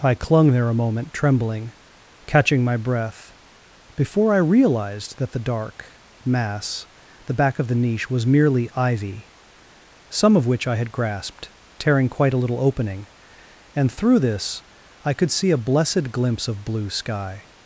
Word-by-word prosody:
I 130 -3 +4
clung 160 +3 +5
there 120 -2 +2
a 115 - 0
moment 115 +5 -2
trembling, 115 -5 0 0.5
catching 145 -3 +4
my 120 0 0
breath, 115 -2 -5 0.6
before 205 +9 +2
I - - +4
realized 130 - +2
that 130 - -4
the 130 - -5
dark 115 -3 -6 0.4
mass 115 -6 -3 0.4
the - - -3
back 135 -1 +1
of 150 - -1
the 125 - -1
niche 120 -2 -1
was 125 -3 -1
merely 135 -2 +4
ivy, 110 -5 -3 0.8
some 210 0 +5
of 150 -10 +3
which 125 0 0
I 120 - 0
had 115 0 -4
grasped, 105 -6 -6 0.3
tearing 135 -4 +2
quite 135 +2 +1
a - - +1
little 125 -1 -1
opening, 115 -7 -2 0.7
and 135 -4 +1
through 240 - +4
this 110 -5 -2 0.4
I 145 - +1
could 175 +4 0
see 190 -2 +2
a 160 - +3
blessed 140 - 0
glimpse 125 -1 -2
of 105 -3 -7
blue 110 -2 -5
sky. 100 -1 -6
125 Hz, 160 wpm, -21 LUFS, 110-140 Hz, 0.8 s, clung